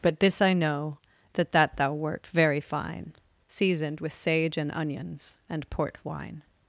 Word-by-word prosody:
But 170 -3 +2
this 195 0 +5
I 190 -1 +7
know, 150 -3 0 0.4
that 175 - 0
that 155 -3 +5
thou 140 0 +2
wert 155 +1 -5
very 155 -4 +5
fine, 150 - -7 0.3
Seasoned 155 -6 0
with 160 -1 -6
sage 160 -1 +1
and 150 -2 -2
onions 140 - -6
and - - -6
port - - -4
wine. - - -9
155 Hz, 160 wpm, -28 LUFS, 150-170 Hz, 0.4 s, I